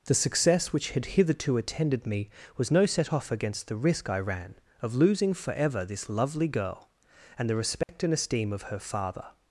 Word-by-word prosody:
The -, -, +3 dB
success 170 Hz, 0 st, +4 dB
which 150 Hz, -1 st, -1 dB
had 130 Hz, -3 st, -3 dB
hitherto 155 Hz, -8 st, +3 dB
attended 130 Hz, +1 st, -1 dB
me 105 Hz, -1 st, -4 dB, 0.3 s
was 130 Hz, 0 st, -1 dB
no 185 Hz, +5 st, +7 dB
set 170 Hz, -5 st, 0 dB
off 145 Hz, -4 st, -2 dB
against 110 Hz, -2 st, -3 dB
the 110 Hz, -, -5 dB
risk 160 Hz, +6 st, +1 dB
I 95 Hz, -1 st, 0 dB
ran 95 Hz, -1 st, -6 dB, 0.3 s
of 120 Hz, 0 st, -4 dB
losing 190 Hz, +6 st, +4 dB
for 190 Hz, +3 st, -5 dB
ever 140 Hz, -10 st, 0 dB
this 100 Hz, +3 st, -8 dB
lovely 140 Hz, +9 st, 0 dB
girl, 105 Hz, -, -5 dB, 0.5 s
and 120 Hz, -, -2 dB
the 110 Hz, -, +1 dB
respect 165 Hz, -, -2 dB
and 170 Hz, -2 st, +3 dB
esteem 125 Hz, -9 st, 0 dB
of 100 Hz, 0 st, -7 dB
her 100 Hz, -, -5 dB
father. 95 Hz, -3 st, -6 dB
125 Hz, 195 wpm, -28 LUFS, 105-160 Hz, 0.5 s, no